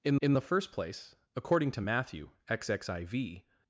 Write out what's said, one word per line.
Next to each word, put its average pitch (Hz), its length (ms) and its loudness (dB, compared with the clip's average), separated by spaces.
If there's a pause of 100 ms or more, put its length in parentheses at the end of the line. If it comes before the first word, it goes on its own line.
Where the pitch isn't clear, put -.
In 143 160 4
in 143 140 6
the 135 80 4
first 190 300 -2
place, - 420 -6 (220)
according 156 360 2
to 113 100 -4
Matthew 104 500 -2 (180)
(xxiv. 95 960 -4 (260)